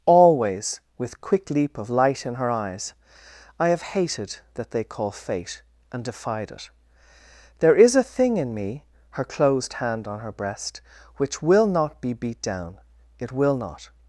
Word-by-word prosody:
Always," 160 Hz, -, +6 dB, 0.2 s
with 125 Hz, -1 st, -8 dB
quick 195 Hz, -2 st, 0 dB
leap 145 Hz, -1 st, 0 dB
of 110 Hz, +1 st, -8 dB
light 130 Hz, +2 st, +2 dB
in 120 Hz, -1 st, -5 dB
her 125 Hz, -2 st, -2 dB
eyes, 105 Hz, -4 st, -4 dB, 0.7 s
"I 165 Hz, -, +3 dB
have 175 Hz, 0 st, +2 dB
hated 165 Hz, -, -3 dB, 0.2 s
that -, -, -9 dB
they 115 Hz, -2 st, -2 dB
call 105 Hz, -2 st, -5 dB
Fate, 90 Hz, -3 st, -7 dB, 0.3 s
and 120 Hz, -2 st, -8 dB
defied 110 Hz, -4 st, -6 dB
it. -, -, -14 dB, 0.9 s
There 160 Hz, -, +7 dB
is 245 Hz, +3 st, +9 dB
a 260 Hz, -, +7 dB
thing 250 Hz, -3 st, +1 dB
in 130 Hz, -9 st, -3 dB
me," 105 Hz, +7 st, -7 dB, 0.3 s
her -, -, -4 dB
closed 135 Hz, -3 st, +1 dB
hand 115 Hz, -3 st, -4 dB
on 105 Hz, +1 st, -8 dB
her 110 Hz, -2 st, -10 dB
breast, 100 Hz, 0 st, -7 dB, 0.4 s
"which 140 Hz, +1 st, -3 dB
will 200 Hz, +7 st, +6 dB
not 155 Hz, -5 st, 0 dB
be 125 Hz, -1 st, -4 dB
beat 115 Hz, 0 st, -8 dB
down! 90 Hz, 0 st, -6 dB, 0.4 s
It 120 Hz, -, -9 dB
will 140 Hz, +1 st, +2 dB
not. 115 Hz, -, -10 dB
125 Hz, 170 wpm, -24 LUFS, 110-155 Hz, 0.9 s, is